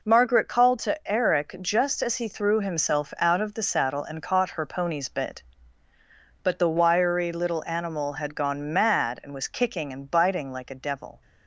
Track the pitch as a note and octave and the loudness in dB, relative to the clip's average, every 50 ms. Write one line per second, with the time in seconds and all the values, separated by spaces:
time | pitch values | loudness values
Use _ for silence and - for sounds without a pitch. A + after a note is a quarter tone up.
0 | _ G#3+ A3+ A#3 B3 A#3 B3 A#3 - - - A#3+ B3 B3 B3 A#3 - A3 - - | _ 6 6 6 6 6 4 2 2 2 4 4 6 6 4 2 -2 -4 -4 -4
1 | _ G3 G3+ A#3 B3 G3+ E3 C#3+ D3+ - - - F3+ - G#3 G#3+ C4+ C#4 - - | _ -2 0 2 2 2 2 2 0 -4 -10 -8 -6 0 0 0 0 0 -2 -4
2 | - A#3+ - - A#3+ G#3+ - - G#3 G3+ G#3+ A3 G3+ G3 F3 D#3+ - - D3+ D3 | -2 -4 -2 -4 -6 -6 -4 -2 0 0 2 2 0 -2 -2 -2 0 0 0 0
3 | D3 - - - F3 E3+ F3 F#3 G#3+ G#3+ G#3 A3+ G#3 - - D#3 C#3 C3+ C#3+ C#3+ | 0 -4 -4 0 2 2 2 2 0 -4 -4 -6 -6 -2 0 0 0 0 0 -4
4 | C#3+ - D#3 D#3+ - - F#3+ F#3 F#3 F3 - - D#3 - - F#3 F3 E3+ D#3+ C#3+ | -6 -6 -8 -10 -4 0 2 2 2 0 -2 -6 -6 -4 -4 -4 -2 -2 -2 -4
5 | C#3 - - C3+ C3+ - - - - - - _ - - _ _ _ _ _ _ | -6 -6 -4 -4 -4 -4 -8 -14 -20 -20 -20 _ -20 -20 _ _ _ _ _ _
6 | _ _ - - _ _ _ _ _ F#3 F3 _ F3+ E3 D#3+ E3 E3+ E3+ E3+ F3+ | _ _ -20 -20 _ _ _ _ _ -2 2 _ 2 2 4 4 6 6 6 4
7 | F3+ F3 F3 F3 F3 E3+ E3 E3+ F3 E3+ E3+ D#3+ - E3 E3 E3+ F3 E3+ D#3+ D3+ | 4 2 2 0 0 -2 -2 -2 -2 0 -2 -2 -4 -4 -4 -4 -4 -4 -2 -2
8 | D3 C#3+ C#3+ D3 D3+ C#3+ - - C#3+ C#3+ C#3+ C#3+ D3 D3 D#3 F#3 G#3+ A3+ G3 D#3 | -2 -2 -2 -4 -6 -6 -2 -2 -2 -2 -2 -2 -4 -2 0 2 2 2 2 2
9 | C3 A#2 B2+ - - C#3+ C#3+ C3+ - - - - B3 A#3+ - F3 D3+ C#3 C3 C3+ | 0 -2 -4 -8 -10 -12 -10 -8 -10 -8 -2 -2 -2 -2 -2 -6 -6 -6 -8 -10
10 | C#3 C3+ - E3+ F3 F#3+ F#3 E3 C#3 C3+ B2+ B2+ B2+ - C3+ C3 - D3 C#3+ C3 | -8 0 2 2 2 2 0 -2 -6 -6 -8 -10 -10 -10 -14 -8 -6 -6 -6 -6
11 | - - - _ _ _ _ _ _ | -8 -16 -16 _ _ _ _ _ _